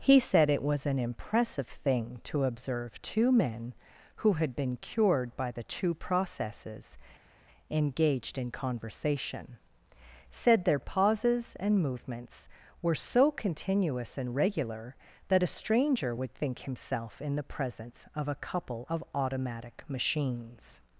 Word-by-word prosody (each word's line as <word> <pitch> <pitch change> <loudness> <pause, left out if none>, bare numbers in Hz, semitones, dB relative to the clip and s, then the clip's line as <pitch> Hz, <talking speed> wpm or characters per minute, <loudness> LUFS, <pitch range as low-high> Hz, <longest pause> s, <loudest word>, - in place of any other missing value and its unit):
He 275 0 +10
said 155 - +5
it 145 -2 +2
was 145 -1 0
an 135 -1 +1
impressive 135 - 0
thing 125 -3 -2
to 145 -3 0
observe 120 -2 -4
two 240 +4 +3
men, 120 - +1 0.4
who 215 -2 +4
had 155 -6 -1
been 125 -3 -2
cured 160 - +1
by 125 -2 -2
the 120 -1 -8
two 170 - -1
processes, 160 - -3 0.7
engaged 145 -3 +1
in 125 -1 -3
conversation 125 +1 -4 0.7
said 225 - +5
their 150 -6 +4
pauses 220 - +2
and 200 0 +3
movements 125 -3 -6 0.3
were 170 -1 +3
so 270 - +4
continuous 175 - -1
and 125 -1 -4
regular 130 - -1 0.3
that 185 -1 +4
a 180 - +2
stranger 235 - +2
would 125 -1 -5
think 135 -5 -3
himself 125 -3 -5
in 145 -1 -2
the 145 - -1
presence 120 -4 -6
of 150 -1 -3
a 145 - 0
couple 130 -5 -6
of 165 0 -2
automatic 130 -4 -3
machines. 125 -4 -2
140 Hz, 135 wpm, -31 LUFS, 120-180 Hz, 0.7 s, He